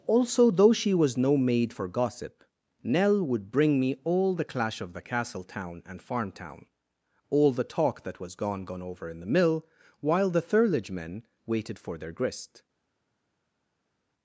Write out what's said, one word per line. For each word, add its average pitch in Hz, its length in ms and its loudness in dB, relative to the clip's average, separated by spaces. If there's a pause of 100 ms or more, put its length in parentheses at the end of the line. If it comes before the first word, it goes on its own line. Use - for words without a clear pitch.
Also, 240 420 4
though 202 240 6
she 208 200 0
was 151 240 4
no 135 200 4
maid 120 360 2
for 95 160 -6
gossip, 110 560 -6 (380)
Nell 196 400 2
would 110 300 -4
bring 143 280 4
me 131 240 0
all 185 300 0
the 160 100 -4
clash 113 360 -4
of 87 140 -8
the 87 80 -10
castle 117 420 -6
town 87 420 -10
and 92 160 -14
farm 113 300 -6
town, 76 340 -16 (640)
all 147 240 4
the 123 120 -2
talk - 400 -2
that - 160 -10
was 90 160 -12
gone 101 280 -4
gone 92 180 -8
over 90 280 -10
in 82 100 -12
the 85 60 -12
mill, 160 400 2 (340)
while 180 300 0
the 170 120 0
thirlage 196 480 2
men 90 340 -8 (220)
waited 113 320 -4
for 85 200 -8
their 80 140 -10
grist. - 500 -6 (1600)